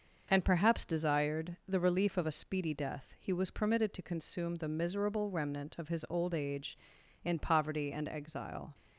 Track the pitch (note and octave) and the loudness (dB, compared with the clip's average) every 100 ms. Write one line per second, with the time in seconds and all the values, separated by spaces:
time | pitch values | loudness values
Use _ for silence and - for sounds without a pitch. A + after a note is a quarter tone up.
0 | - - - F#3+ G3 F3 E3+ F3 - D#3+ | -20 -20 2 4 6 6 6 4 0 0
1 | D#3 D3 D3 D#3 E3 E3+ - F#3 F3+ F3+ | 2 2 2 0 -4 -10 -2 2 4 4
2 | G3+ - D#3 - - F#3 E3 D3 C#3 - | 2 2 0 -2 -2 -2 -2 -2 -4 -4
3 | - - - F3+ F#3 - G#3 A3+ G#3+ - | -10 -10 -2 0 0 0 0 2 0 -4
4 | - E3+ - - E3+ E3+ D#3 D#3 F3 G3 | -6 -6 -4 -4 -4 -2 -2 -2 -2 0
5 | G#3 G#3 G#3 F3+ D3 C#3+ C#3+ - D#3 E3 | -2 -2 -2 -2 -2 -4 -6 -8 -4 -4
6 | - E3+ F3 E3 C#3+ C#3+ - - - - | -2 0 0 0 -2 -4 -6 -12 -20 -20
7 | - - E3+ E3+ - D#3+ D3+ D3+ C#3+ - | -20 -8 -2 -2 4 4 4 -2 -2 -4
8 | D3+ D3+ D3 C#3+ E2 - - - - | -6 -6 -8 -8 -6 -6 -8 -14 -20